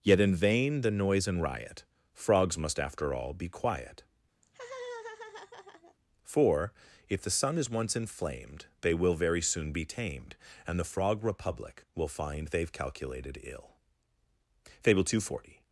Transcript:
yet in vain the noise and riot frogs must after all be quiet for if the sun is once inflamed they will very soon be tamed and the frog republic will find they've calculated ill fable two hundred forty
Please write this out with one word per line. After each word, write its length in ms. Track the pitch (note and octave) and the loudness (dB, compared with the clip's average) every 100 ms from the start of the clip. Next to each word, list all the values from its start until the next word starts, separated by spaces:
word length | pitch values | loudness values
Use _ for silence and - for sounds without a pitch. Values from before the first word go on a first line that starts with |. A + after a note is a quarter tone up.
yet 160 | G2+ F#2+ | 8 8
in 140 | G2+ | 8
vain 480 | F2+ G2+ A#2 C#3 D3 | 4 4 4 2 2
the 100 | A2+ | 0
noise 360 | G#2 G2 G2 G2+ | 2 4 4 2
and 140 | F2 | 0
riot 440 | D2+ A#1 A1+ - - _ _ | 0 -4 -10 -16 -20 _ _
frogs 440 | - - G2 F#2 E2 | -6 4 6 6 0
must 220 | D#2 - | -2 -2
after 340 | C#2 - D2 | -4 -4 -4
all 200 | B1+ B1 | -2 -4
be 160 | - F2 | -8 -10
quiet 540 | - A#2+ D#2 - - _ _ _ _ _ - A#4+ C5 B4 A#4 A4+ A4 A4 G#4 G#4 - - - E4+ _ _ _ | -2 -2 -2 -8 -16 _ _ _ _ _ -18 -14 -10 -10 -10 -12 -14 -16 -16 -18 -20 -20 -20 -20 _ _ _
for 500 | - D3 B2+ D2+ F#2+ _ - - _ | -2 4 6 4 -2 _ -20 -20 _
if 140 | F#2+ | -4
the 140 | - - | -2 0
sun 220 | C3+ E3 | 0 0
is 100 | A#2+ | -2
once 260 | A2+ A2+ | -2 -2
inflamed 720 | A#2+ A2+ - E2 B1 A#1+ C#2 - _ | -2 -4 -4 -6 -6 -14 -18 -18 _
they 140 | F2 | 0
will 200 | E2 F#2 | 4 2
very 280 | D#2+ E2 F2 | 2 2 2
soon 280 | - E2+ D2+ | 0 -2 -4
be 140 | D#2 | -4
tamed 520 | D#2 - G#2+ C2+ A1+ - - - - | -6 -6 -8 -8 -14 -20 -20 -14 -4
and 140 | F2 | -4
the 100 | E2 | -2
frog 320 | - G2 G#2 | 0 0 2
republic 600 | A2+ G2 F#2 E2+ - - _ | -2 -2 -4 -6 -12 -18 _
will 140 | - D#2 | -4 -4
find 400 | - D2 D2 D2+ | -2 -4 -4 -2
they've 240 | E2+ E2 | -2 -2
calculated 680 | - C2+ - C2 B1+ C2 C2+ | -4 -8 -6 -8 -8 -10 -12
ill 300 | C2 B1+ - _ _ _ _ _ _ _ _ _ - - | -12 -14 -18 _ _ _ _ _ _ _ _ _ -20 0
fable 240 | - F#2+ | 4 6
two 120 | F#2 A2 | 4 0
hundred 120 | - | -2
forty 360 | - - - _ | -8 -10 -20 _